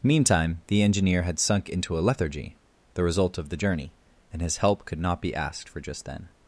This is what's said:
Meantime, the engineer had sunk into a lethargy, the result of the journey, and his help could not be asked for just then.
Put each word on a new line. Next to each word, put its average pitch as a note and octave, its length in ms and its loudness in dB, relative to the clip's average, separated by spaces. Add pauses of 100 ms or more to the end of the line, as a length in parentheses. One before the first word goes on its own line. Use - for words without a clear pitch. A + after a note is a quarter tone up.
Meantime, F#2+ 640 4
the G#2 140 4
engineer F#2+ 400 4
had F2 180 -2
sunk G2+ 300 0
into F2 280 -4
a D#2+ 40 0
lethargy, E2+ 560 -2 (380)
the F2+ 80 0
result F2+ 340 2
of D2+ 120 -8
the E2 80 -6
journey, E2+ 360 -2 (400)
and E2 80 -6
his E2+ 160 -4
help G2+ 280 2
could D#2+ 140 -8
not F2 220 -2
be F2 140 -4
asked - 340 -6
for - 140 -12
just C#2+ 240 -12
then. C#2+ 240 -12 (200)